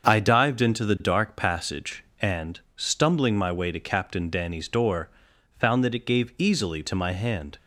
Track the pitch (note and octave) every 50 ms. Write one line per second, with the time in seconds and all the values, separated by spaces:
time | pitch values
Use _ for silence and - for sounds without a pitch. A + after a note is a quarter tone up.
0 | - A#2 A2 G#2+ G2+ A2 A#2 A#2 C3+ D3 C3 A#2 B2 A#2 A2 - A2+ G#2 G#2 F#2+
1 | - G2 F2 G2+ G#2+ - - - - F#2+ F2 E2+ - - D2+ C#2+ - - - -
2 | _ _ _ _ - G2+ F#2 E2 D#2+ D#2+ E2 - _ _ _ - - - - -
3 | D3+ D#3+ F3 D3+ C3+ A#2+ G#2+ G2+ F#2+ F2+ F2 F2+ F2 F2 E2 E2 - - - F#2+
4 | F2+ - - F#2 E2+ E2+ F2 F2+ F2 F2 E2+ E2 E2 - - A#2 A#2+ A2 F#2 E2+
5 | D2+ - _ _ _ _ _ _ _ _ _ - - A2+ A#2+ B2+ B2+ B2 A#2 A#2
6 | - - B2 B2 A#2+ B2 _ - F3 G#3 G3+ C#3 G#2+ F2 D#2+ D#2 D2+ - G2 F#2
7 | F2+ F2+ F#2 F#2 A2 A#2+ A2+ E2+ D2 D2 - - _